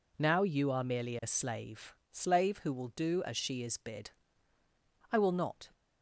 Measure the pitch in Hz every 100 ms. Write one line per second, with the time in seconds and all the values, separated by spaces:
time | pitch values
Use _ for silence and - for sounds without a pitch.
0 | _ - 151 175 202 143 143 127 127 123
1 | 120 117 113 - 131 110 110 110 - -
2 | _ - 180 180 190 202 156 127 127 -
3 | 160 180 - 117 - 127 120 - 117 107
4 | 107 _ _ _ _ _ _ _ _ _
5 | _ 226 196 180 160 - - _ _ _